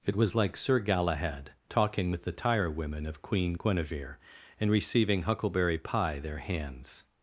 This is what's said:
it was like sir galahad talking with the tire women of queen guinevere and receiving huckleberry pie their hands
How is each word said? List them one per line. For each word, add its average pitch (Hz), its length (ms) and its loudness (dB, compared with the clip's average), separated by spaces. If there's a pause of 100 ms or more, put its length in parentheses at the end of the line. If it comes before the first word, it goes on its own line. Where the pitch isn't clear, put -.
it 98 120 0
was 113 180 4
like 107 240 2
sir 127 220 2
galahad 85 720 0 (180)
talking 101 440 2
with 87 140 -2
the 87 80 -2
tire 107 380 0
women 76 360 -4
of 78 160 -8
queen 90 320 0
guinevere 80 640 -2 (420)
and 104 120 2
receiving 104 500 4
huckleberry 90 560 0
pie 82 400 -2
their 76 200 -6
hands 69 680 -6 (180)